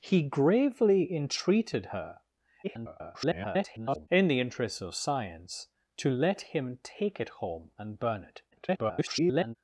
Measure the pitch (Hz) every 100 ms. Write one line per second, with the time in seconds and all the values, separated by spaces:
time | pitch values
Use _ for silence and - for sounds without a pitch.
0 | - 185 143 - 143 220 277 - 214 196
1 | 170 165 143 - - 214 220 123 95 98
2 | 85 - _ _ _ _ 196 117 113 -
3 | 85 - 143 170 107 95 202 110 113 -
4 | - 180 190 131 123 - 113 - 92 -
5 | - 139 101 82 87 - - _ _ -
6 | 143 127 165 196 - 160 127 127 - -
7 | 208 - 113 - 98 82 82 - 107 104
8 | 120 107 90 - _ _ - 190 110 -
9 | - - 175 165 117 113